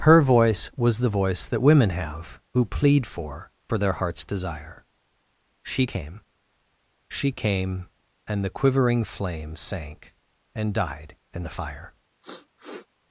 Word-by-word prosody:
Her 160 +2 +10
voice 115 -6 +4
was 120 -3 +2
the 125 -3 0
voice 95 -3 +2
that - - -2
women 140 -6 +7
have, 85 -2 -8 0.2
Who 125 -1 +4
plead 140 +4 +3
for 75 -9 -11 0.2
for 115 - 0
their 100 -2 +1
heart's 85 -2 -4
desire. 85 -4 -7 0.8
She 130 - 0
came 95 - -5 0.9
she 140 - 0
came 95 -5 -3 0.4
and 100 -2 -3
the 95 - -3
quivering 125 -2 +2
flame 80 -7 -7
Sank 75 -5 -3 0.4
and 110 -2 -3
died 75 -7 -5 0.2
in 85 - -7
the 80 - -10
fire. - - -10
100 Hz, 135 wpm, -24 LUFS, 85-120 Hz, 0.9 s, Her